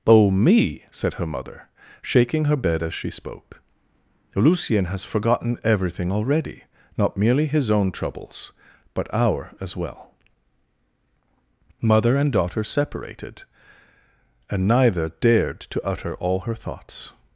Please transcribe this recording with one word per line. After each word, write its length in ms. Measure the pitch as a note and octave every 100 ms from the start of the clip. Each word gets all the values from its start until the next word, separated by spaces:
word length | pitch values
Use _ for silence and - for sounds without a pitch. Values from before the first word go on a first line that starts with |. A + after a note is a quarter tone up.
| -
"Oh 240 | A2 G2+
me!" 540 | F#2+ C3 A3+ G2 D2 _
said 260 | - F#2
her 120 | - E2
mother, 420 | C#2 B1+ - - _ - -
shaking 440 | - B2 B2 D#3
her 100 | D3
bed 260 | D3 F2 E2
as 120 | E2
she 180 | - F#2
spoke. 500 | - - - _ - _ _ _ _ _ _ _
"Lucien 500 | G2 B2 F3+ - G#2+
has 180 | F2 F#2+
forgotten 560 | - G#2+ - B2 A#2+ A#2+
everything 480 | A2+ G#2 F#2 - F2+
already; 520 | G2+ A#2 D#3 C3+ - _ _ _ -
not 200 | G2+ -
merely 280 | A2 C3
his 240 | D3+ D3 A#2
own 220 | G#2+ F#2+
troubles, 600 | - D2 G1+ G1+ - - _ _ _ _
but 200 | - -
our 400 | G#2+ A#2 D2 - -
as 180 | F#2 F#2
well." 360 | D#2+ - - _ _ _ _ _ _ _ _ _ _ _ _ _ _ _ _ _
Mother 340 | A2 A2 A2+
and 160 | C3+ D3
daughter 320 | A2 F2+ -
separated, 800 | G#2+ - D3 - G#1 - A#1+ - - _ - - _ _ _ _ _ _ _
and 180 | G2 F#2+
neither 420 | B2 B2+ F2+ D#2+
dared 500 | - A#2 A2+ D2 -
to 200 | - -
utter 300 | G2 F#2+ F2
all 260 | - F2+ F#2
her 140 | A2+
thoughts. 580 | A2+ - C2+ - - - _ _